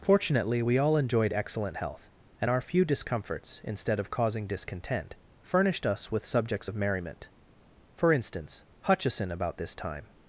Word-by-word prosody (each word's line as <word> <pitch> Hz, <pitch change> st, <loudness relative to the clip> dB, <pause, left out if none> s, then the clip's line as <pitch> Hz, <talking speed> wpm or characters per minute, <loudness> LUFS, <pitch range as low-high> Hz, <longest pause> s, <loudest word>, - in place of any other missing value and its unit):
Fortunately 125 Hz, -, +4 dB
we 120 Hz, +2 st, +4 dB
all 150 Hz, +3 st, +5 dB
enjoyed 115 Hz, -7 st, +3 dB
excellent 105 Hz, -1 st, -2 dB
health, -, -, -7 dB, 0.3 s
and 115 Hz, -, +1 dB
our 125 Hz, +1 st, +3 dB
few 180 Hz, +7 st, +3 dB
discomforts, 125 Hz, -6 st, -2 dB
instead 105 Hz, 0 st, -1 dB
of 100 Hz, -, -5 dB
causing 110 Hz, -3 st, 0 dB
discontent, 95 Hz, -2 st, -5 dB, 0.3 s
furnished 185 Hz, 0 st, +2 dB
us 100 Hz, +2 st, -1 dB
with 110 Hz, -1 st, -1 dB
subjects 115 Hz, -3 st, 0 dB
of -, -, -6 dB
merriment. 100 Hz, -4 st, -3 dB, 0.7 s
For 165 Hz, -1 st, +5 dB
instance, 95 Hz, -, -2 dB, 0.2 s
Hutchison 95 Hz, -, +2 dB
about 85 Hz, -1 st, -3 dB
this -, -, -5 dB
time -, -, -9 dB
110 Hz, 150 wpm, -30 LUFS, 100-130 Hz, 0.7 s, all